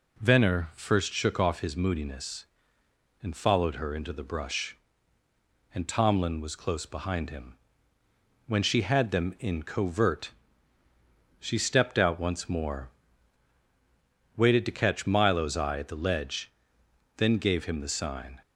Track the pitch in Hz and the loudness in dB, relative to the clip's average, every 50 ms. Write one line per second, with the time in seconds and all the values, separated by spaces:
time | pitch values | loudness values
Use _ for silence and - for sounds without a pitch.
0 | _ _ _ - 107 123 127 131 117 95 90 87 85 - - - - - 110 101 | _ _ _ -2 4 6 6 6 6 4 2 0 -2 -4 -10 -16 -2 2 2 2
1 | - - - - - 107 - - 95 87 82 - - 82 76 87 90 95 90 78 | 2 0 -6 0 -2 0 2 2 0 0 0 -2 -6 -6 -4 -2 -2 0 0 -2
2 | 73 71 67 67 - - - - - _ _ _ _ _ _ _ _ _ _ _ | -4 -8 -8 -10 -12 -12 -14 -14 -16 _ _ _ _ _ _ _ _ _ _ _
3 | _ _ _ _ - 95 80 - - 110 101 90 87 82 71 71 78 73 73 78 | _ _ _ _ -10 -10 -10 0 2 4 4 4 2 0 -2 -4 -6 -6 -6 -6
4 | 76 76 73 71 71 - 82 78 71 65 - - - - - _ _ _ _ _ | -6 -8 -8 -10 -8 -8 -6 -6 -6 -6 -6 -6 -6 -8 -12 _ _ _ _ _
5 | _ _ _ _ _ _ _ _ _ _ _ _ _ _ - 95 85 - - - | _ _ _ _ _ _ _ _ _ _ _ _ _ _ -8 -8 -8 -4 0 2
6 | 113 107 101 95 90 82 82 78 76 78 - - - - 85 78 - - - 73 | 4 4 4 4 2 0 -2 -4 -6 -8 -12 -6 -4 -4 -4 -4 -6 -10 -10 -8
7 | - 95 92 85 78 65 71 69 64 64 - _ _ _ _ _ _ _ _ _ | -6 -4 -4 -4 -4 -6 -8 -12 -14 -16 -20 _ _ _ _ _ _ _ _ _
8 | _ _ _ _ _ _ _ _ _ - 110 104 98 - - 120 98 90 139 139 | _ _ _ _ _ _ _ _ _ 0 0 0 2 2 2 0 2 4 2 2
9 | 127 104 95 90 85 92 90 _ - 101 87 80 76 - - - 101 90 85 98 | 2 2 0 0 -2 -2 -6 _ -4 -4 -4 -4 -6 -6 -4 -2 -2 -2 2 2
10 | 113 95 73 - - - _ _ _ _ _ _ _ _ _ _ _ _ _ _ | 2 2 2 -2 -10 -18 _ _ _ _ _ _ _ _ _ _ _ _ _ _
11 | _ _ _ _ _ _ _ _ - - 120 110 - - - 131 123 - - - | _ _ _ _ _ _ _ _ -6 -4 -2 -2 -2 2 4 4 4 4 4 4
12 | 95 87 85 87 85 87 87 - - - 90 82 80 76 71 69 69 - _ _ | 4 4 4 0 -2 -2 -2 -4 -4 -4 -4 -2 -2 -4 -4 -6 -10 -14 _ _
13 | _ _ _ _ _ _ _ _ _ _ _ _ _ _ _ _ _ _ _ _ | _ _ _ _ _ _ _ _ _ _ _ _ _ _ _ _ _ _ _ _
14 | _ _ _ _ _ _ _ - 117 120 120 120 110 107 - - 117 101 90 - | _ _ _ _ _ _ _ 4 4 6 6 4 2 -2 -2 2 2 2 2 0
15 | - 98 98 104 107 98 92 85 78 76 71 80 76 73 73 71 73 - 82 78 | 0 2 4 6 6 6 4 4 0 0 0 -2 -2 -2 -2 -4 -6 -8 -8 -4
16 | 80 92 90 78 71 69 - - - _ _ _ _ _ _ _ _ _ _ _ | -2 0 0 0 -2 -6 -10 -10 -12 _ _ _ _ _ _ _ _ _ _ _
17 | _ _ _ - 110 113 113 101 - 101 92 82 - 85 82 76 69 71 - - | _ _ _ 0 2 2 2 2 2 0 0 0 -2 -4 -6 -6 -6 -6 -6 -6
18 | - 73 67 65 64 65 67 - _ _ _ | -6 -6 -6 -8 -12 -14 -18 -20 _ _ _